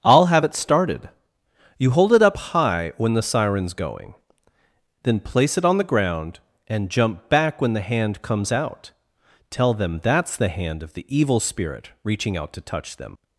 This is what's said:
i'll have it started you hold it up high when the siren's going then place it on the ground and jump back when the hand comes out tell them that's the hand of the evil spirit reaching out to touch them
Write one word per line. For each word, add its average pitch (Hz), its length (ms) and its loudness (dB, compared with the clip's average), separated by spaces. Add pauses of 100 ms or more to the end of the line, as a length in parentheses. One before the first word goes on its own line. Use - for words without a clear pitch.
i'll 151 220 8
have 165 200 4
it 151 120 -2
started 147 540 -2 (680)
you 131 120 2
hold 185 240 4
it 220 80 6
up 202 160 4
high 90 580 -2
when 113 180 0
the 113 80 2
siren's 101 520 -2
going 62 400 -10 (920)
then 110 160 2
place 135 380 0
it 175 80 0
on 185 120 4
the 202 60 0
ground 87 560 -2 (280)
and 104 220 -4
jump 113 400 -2
back 151 300 0
when 120 140 0
the 107 80 -4
hand 107 400 -4
comes 104 300 -2
out - 400 -6 (580)
tell 123 240 0
them 87 280 -4
that's 135 340 0
the 110 120 0
hand 80 340 -6
of - 120 -14
the - 140 -12
evil 139 320 2
spirit 78 500 -6 (140)
reaching 104 340 -4
out 73 160 -8
to 87 80 -14
touch - 340 -10
them 52 220 -16 (200)